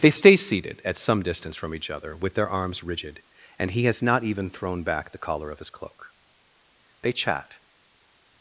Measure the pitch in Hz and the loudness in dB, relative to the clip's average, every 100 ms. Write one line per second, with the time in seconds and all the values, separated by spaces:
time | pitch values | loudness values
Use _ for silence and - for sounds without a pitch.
0 | 156 - 202 196 - 101 - - 95 90 | 8 10 8 8 4 -2 -4 -6 -6 -2
1 | - 107 90 82 82 76 80 80 - 73 | 0 2 2 -4 -6 -10 -8 -8 -8 -10
2 | 78 80 92 - 104 95 92 90 85 85 | -10 -4 -2 0 0 0 -4 -6 -8 -8
3 | 78 73 _ - - - 90 110 120 110 | -8 -16 _ -20 -20 -6 -2 2 0 2
4 | 120 123 113 98 92 - 95 87 85 78 | 2 2 0 -4 -6 -6 -6 -4 -2 -4
5 | - - - 76 76 73 - - - - | -6 -12 -6 -6 -6 -12 -14 -14 -16 -16
6 | - _ _ _ _ _ _ _ _ _ | -20 _ _ _ _ _ _ _ _ _
7 | 120 - - 71 - - _ _ _ _ | -4 -2 -2 -2 -6 -20 _ _ _ _
8 | _ _ _ _ | _ _ _ _